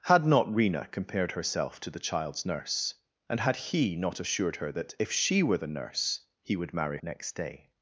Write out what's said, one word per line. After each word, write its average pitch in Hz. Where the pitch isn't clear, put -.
Had 175
not 139
Rena 104
compared 92
herself 78
to -
the 76
child's 78
nurse, -
and 117
had 123
he 123
not 87
assured 90
her 78
that 78
if 107
she 190
were 107
the 78
nurse, -
he -
would 85
marry 73
next -
day? -